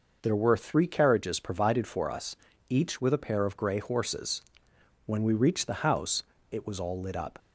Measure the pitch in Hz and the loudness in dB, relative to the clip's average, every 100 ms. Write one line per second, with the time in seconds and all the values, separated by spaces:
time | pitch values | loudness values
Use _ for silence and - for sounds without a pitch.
0 | _ _ 113 104 113 110 - 156 175 - | _ _ 0 2 4 2 4 2 2 4
1 | 143 110 92 82 - 92 107 120 107 95 | 6 6 2 -6 -6 0 2 2 -2 -4
2 | 76 - - - - _ _ 127 165 - | -4 -4 -10 -14 -20 _ _ 0 0 0
3 | 127 143 - 107 101 - 104 101 - 120 | 0 0 0 0 0 0 -2 -2 -2 -2
4 | 104 - - - _ _ _ _ _ _ | -2 -6 -6 -8 _ _ _ _ _ _
5 | - 107 110 110 135 185 - - 156 90 | -4 0 2 4 2 2 -6 -2 0 0
6 | 87 - - _ _ 113 107 98 87 92 | -2 -6 -6 _ _ -8 -6 -6 -4 -4
7 | 95 90 80 - _ | -6 -6 -8 -12 _